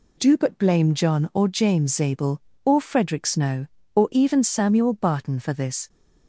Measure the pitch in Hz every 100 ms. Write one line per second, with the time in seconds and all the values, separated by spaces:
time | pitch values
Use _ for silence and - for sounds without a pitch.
0 | _ _ 254 302 - - 190 170 156 151
1 | 165 156 156 196 202 - 214 175 143 -
2 | 143 131 143 147 - _ 269 285 - 262
3 | 180 147 - - 139 131 139 - _ -
4 | 214 262 277 285 240 - 202 220 240 214
5 | 185 143 - 131 156 135 131 - - _
6 | _ _